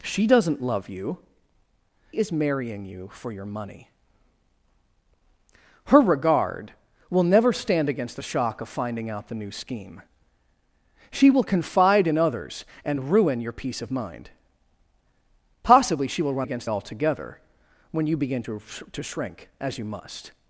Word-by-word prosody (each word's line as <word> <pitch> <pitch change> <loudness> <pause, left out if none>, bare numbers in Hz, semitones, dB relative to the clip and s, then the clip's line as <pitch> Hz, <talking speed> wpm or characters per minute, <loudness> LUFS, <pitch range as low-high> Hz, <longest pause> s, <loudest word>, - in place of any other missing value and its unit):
She 210 +3 0
doesn't 220 - +4
love 120 -6 -3
you. 95 0 -7 0.9
Is 220 -3 -2
marrying 135 -10 -2
you 95 0 -14
for 120 - -10
your 100 -2 -11
money. 105 0 -11 2.0
Her 285 +2 +9
regard 160 - +1 0.4
will 180 0 +3
never 215 +8 +6
stand 170 -10 0
against 125 -4 -5
the - - -10
shock - - -3
of - - -9
finding 115 -2 -5
out 105 0 -9
the 115 - -9
New 105 -2 -9
Scheme. 105 -1 -11 1.1
She 275 0 +7
will 265 -2 +5
confide 190 +1 +4
in 155 -1 +1
others 165 -1 -1 0.2
and 145 -1 -3
ruin 165 - +4
your 115 0 -6
peace 125 0 -8
of 120 - -10
mind. 125 -5 -7 1.3
Possibly 215 - +6
she 175 - -3
will 140 -4 -1
run 130 -1 -3
against 125 -2 -6
altogether 110 +7 -4 0.5
when 160 -1 -1
you 160 +1 0
begin 135 -4 -3
to 110 -2 -8 0.3
to - - -8
shrink, - - -8
as 135 -2 -5
you 115 - -7
must. 105 -1 -11
135 Hz, 145 wpm, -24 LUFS, 115-170 Hz, 2.0 s, Her